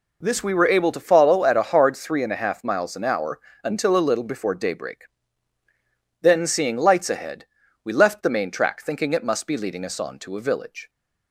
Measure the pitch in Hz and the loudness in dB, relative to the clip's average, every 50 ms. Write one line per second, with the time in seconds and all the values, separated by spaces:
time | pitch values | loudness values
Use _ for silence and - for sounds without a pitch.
0 | _ _ _ _ 160 208 240 - - 202 190 180 170 - 185 190 170 165 - 139 | _ _ _ _ -4 -4 -4 -2 -4 -2 2 2 4 4 4 2 2 0 -2 -4
1 | - - 185 160 147 143 175 190 156 127 120 113 107 - - 160 135 135 135 - | 2 6 8 8 8 8 6 4 4 2 2 2 0 2 4 4 4 4 2 -4
2 | - - 160 143 127 110 101 90 113 104 90 - - 117 101 92 87 85 - 95 | -8 -4 -4 -2 -2 -2 -4 -4 -2 -4 -4 -4 -4 -4 -2 -2 -4 -6 -8 -6
3 | 107 131 117 82 78 76 - _ _ - _ _ - - 214 214 - 196 185 185 | -4 -2 -2 -2 -4 -6 -8 _ _ -20 _ _ -6 -6 -4 0 0 2 2 2
4 | 165 143 120 117 120 110 131 - - 104 92 90 110 92 80 - 67 60 - _ | 2 2 0 -2 -2 -8 -10 -4 -4 -4 -2 -2 -2 -4 -4 -4 -10 -14 -14 _
5 | - _ _ _ _ _ _ _ _ _ _ _ _ _ _ _ _ _ _ _ | -20 _ _ _ _ _ _ _ _ _ _ _ _ _ _ _ _ _ _ _
6 | _ _ _ _ - 170 175 165 170 160 - 170 151 123 113 117 147 196 190 175 | _ _ _ _ 4 4 4 4 0 -4 -2 -2 -2 -2 -2 2 4 4 4 2
7 | - - 104 85 82 80 69 - - _ _ _ _ _ _ _ _ 110 107 135 | 0 -6 -8 -6 -8 -12 -14 -14 -18 _ _ _ _ _ _ _ _ -6 2 4
8 | 208 208 208 _ - 156 120 107 98 92 - - 117 - - - - - 151 - | 2 2 2 _ -4 -2 -2 -2 -4 -4 -2 -2 -2 -2 -2 -6 -10 -10 -6 -6
9 | 160 143 147 - 117 117 110 - - - 151 123 107 95 82 90 95 90 - - | -4 -4 -4 -4 -2 -4 -4 -4 -4 -6 -6 -6 -6 -8 -8 -8 -10 -10 -8 -8
10 | 95 69 65 69 - - 95 104 117 139 107 69 - - _ - - _ _ _ | -8 -10 -10 -16 -14 -12 -12 -8 -4 -4 -4 -4 -6 -14 _ -20 -20 _ _ _
11 | _ _ _ _ _ _ | _ _ _ _ _ _